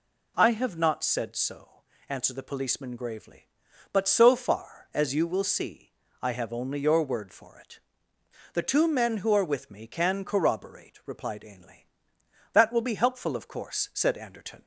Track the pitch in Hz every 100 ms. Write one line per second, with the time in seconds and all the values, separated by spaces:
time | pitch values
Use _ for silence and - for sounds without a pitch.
0 | _ _ _ - 220 214 240 165 165 147
1 | - - 110 - - 95 - _ _ _
2 | _ 135 - 127 - 139 131 - 131 120
3 | 120 110 - - _ _ _ - - 196
4 | 196 - 233 262 - 131 - - - -
5 | 143 143 165 185 190 - 127 78 _ _
6 | _ _ 127 120 113 117 127 143 143 160
7 | 139 120 98 - - - - - _ _
8 | _ _ _ - - - 170 285 330 285
9 | 240 220 208 208 175 139 - 101 113 -
10 | 175 196 190 202 156 110 - - - -
11 | - 127 120 104 107 95 87 - _ _
12 | _ _ _ _ _ 202 220 240 233 180
13 | 247 254 165 123 - 127 98 - - -
14 | 151 107 104 90 - -